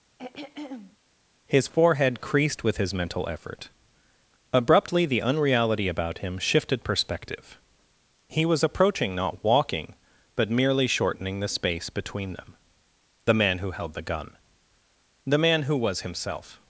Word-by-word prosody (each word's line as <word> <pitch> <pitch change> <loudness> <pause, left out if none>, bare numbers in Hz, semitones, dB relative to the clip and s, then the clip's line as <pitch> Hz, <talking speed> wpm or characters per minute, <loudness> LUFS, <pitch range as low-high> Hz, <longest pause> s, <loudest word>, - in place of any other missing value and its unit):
His 135 -2 +3
forehead 150 -7 +3
creased 145 -2 0
with 110 -1 0
his 100 -2 -2
mental 90 -2 -4
effort. - - -10 0.8
Abruptly 165 +7 +4
the 120 -8 0
unreality 115 -6 +2
about 85 -1 -4
him 95 -1 -7
shifted 95 - +1
perspective. - - -4 0.7
He 160 - 0
was 165 -2 +2
approaching 160 - +2
not 90 +1 -4
walking, - - +1 0.4
but 110 - 0
merely 130 +2 +3
shortening 95 -3 -1
the 100 - -3
space 85 -3 -2
between 95 -3 -7
them - - -17 0.7
the 115 - +5
man 100 -4 +3
who 95 0 -6
held - - -8
the - - -8
gun. - - -6 1.0
The 145 +2 +3
man 160 -1 +4
who 150 +2 0
was 110 -8 -1
himself. 85 -1 -8
115 Hz, 135 wpm, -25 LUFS, 95-145 Hz, 1.0 s, the